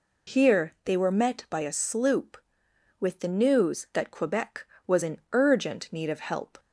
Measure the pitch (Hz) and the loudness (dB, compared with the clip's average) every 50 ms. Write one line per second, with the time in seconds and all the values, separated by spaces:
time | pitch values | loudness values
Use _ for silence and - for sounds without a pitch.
0 | _ _ _ _ _ - - 262 269 262 214 180 156 160 _ _ _ - 190 180 | _ _ _ _ _ -4 2 4 6 6 6 4 0 -4 _ _ _ -2 -2 0
1 | 185 185 190 202 240 247 247 - - _ - 160 147 143 143 - - - - 226 | 0 0 2 0 0 0 -2 -8 -10 _ -6 -6 -4 -4 -4 -4 -4 -4 -2 0
2 | 247 277 254 - - _ - - _ _ _ _ _ _ _ _ _ _ _ _ | 0 2 2 0 -2 _ -20 -20 _ _ _ _ _ _ _ _ _ _ _ _
3 | 208 185 180 _ - 175 180 196 233 269 277 254 185 156 143 - - _ _ 170 | -4 -4 -4 _ -6 -4 0 2 2 4 4 4 2 2 0 -6 -10 _ _ -6
4 | - - - - 175 156 180 220 - - _ - - _ - - _ - 185 175 | -6 -6 -6 -6 -6 -4 -4 -6 -6 -6 _ -18 -18 _ -20 -18 _ 0 0 0
5 | 170 160 156 - _ _ - 247 277 285 269 202 - 156 - - - - - 160 | 0 -2 -8 -10 _ _ 0 2 4 4 4 4 2 -6 -8 -8 -12 -10 -8 -6
6 | 160 151 156 151 - - 170 151 - _ _ - _ _ | -4 -4 -6 -6 -6 -6 -6 -6 -6 _ _ -20 _ _